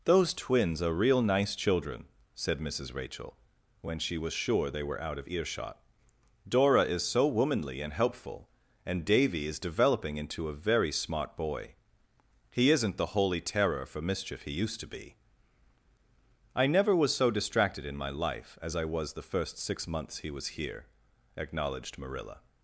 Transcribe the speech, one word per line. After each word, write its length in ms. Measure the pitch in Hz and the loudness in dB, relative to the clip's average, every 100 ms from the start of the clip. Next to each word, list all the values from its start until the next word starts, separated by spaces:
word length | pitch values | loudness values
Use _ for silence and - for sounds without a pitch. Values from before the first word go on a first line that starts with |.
"Those 280 | - 190 180 | 6 6 6
twins 480 | - - 127 92 78 | -2 2 4 4 2
are 120 | 85 | 0
real 280 | 82 117 127 | 2 4 4
nice 340 | 110 98 101 | 4 2 2
children," 500 | - - 90 76 58 - _ _ | 0 2 2 0 -10 -12 _ _
said 260 | - - 73 | -8 -4 -2
Missus 320 | 76 - 65 | -4 -6 -8
Rachel, 460 | 65 65 - - _ _ _ _ _ | -8 -8 -10 -12 _ _ _ _ _
when 180 | 82 82 | -6 -4
she 180 | - 85 | -4 -2
was 160 | 80 | -2
sure 380 | - - 107 71 | -2 2 2 2
they 100 | 73 | -2
were 180 | 71 69 | -4 -4
out 200 | 80 71 | -4 -6
of 80 | 69 | -4
earshot. 580 | 87 76 - - - _ _ _ _ _ _ 101 | -4 -4 -6 -10 -12 _ _ _ _ _ _ 0
"Dora 380 | 120 139 120 73 | 4 6 6 4
is 180 | 85 | 0
so 240 | - 120 147 | 0 2 2
womanly 540 | 113 143 123 71 65 | 2 2 0 -2 -6
and 100 | 76 | -6
helpful, 560 | 78 117 - 76 50 - _ _ _ - | 0 0 0 -12 -12 -16 _ _ _ -4
and 180 | 90 | -2
Davy 420 | 80 110 135 85 76 | 4 4 4 0 -4
is 140 | 76 | -4
developing 560 | 87 82 135 123 78 76 | -6 2 2 2 -2 -6
into 320 | 76 - 80 | -6 -6 -6
a 160 | 73 | -4
very 260 | 95 113 82 | 0 2 2
smart 460 | - - 80 71 - | -2 -4 -4 -4 -6
boy. 380 | 78 65 53 - _ _ _ _ _ _ _ | -4 -4 -8 -18 _ _ _ _ _ _ _
He 220 | - 131 | 2 4
isn't 240 | 151 110 87 | 4 2 0
the 180 | 85 | 0
holy 280 | 104 98 87 | 2 2 0
terror 440 | - 104 98 69 67 | -2 0 2 0 -6
for 140 | 78 | -4
mischief 440 | 82 98 - - | -4 -4 -6 -10
he 80 | 76 | -6
used 280 | 73 110 - | -2 -2 -4
to 80 | - | -10
be." 300 | 110 104 _ _ _ _ _ _ _ _ _ _ _ _ _ _ - | -12 -14 _ _ _ _ _ _ _ _ _ _ _ _ _ _ 0
"I 100 | 135 | 2
never 300 | 170 208 180 | 4 4 4
was 180 | 139 | 4
so 160 | - 127 | 4 2
distracted 540 | 104 - 113 98 - | 2 0 2 2 0
in 140 | 69 71 | -8 -6
my 120 | 69 | -6
life 480 | 69 82 58 - - | -2 -2 -4 -12 -10
as 140 | 82 82 | -6 -4
I 100 | 80 | -2
was 280 | 80 76 | -2 -4
the 160 | - - | -8 -4
first 280 | 92 80 - | -2 -2 -6
six 280 | - 95 - | -8 -6 -4
months 340 | 80 73 - | -6 -6 -10
he 100 | 78 | -8
was 260 | 69 - - | -8 -10 -8
here," 320 | 71 52 - _ _ _ _ - | -8 -8 -16 _ _ _ _ -10
acknowledged 640 | 80 80 73 65 64 - | -6 -4 -4 -4 -10 -12
Marilla. 420 | 65 65 52 - _ _ | -10 -8 -10 -16 _ _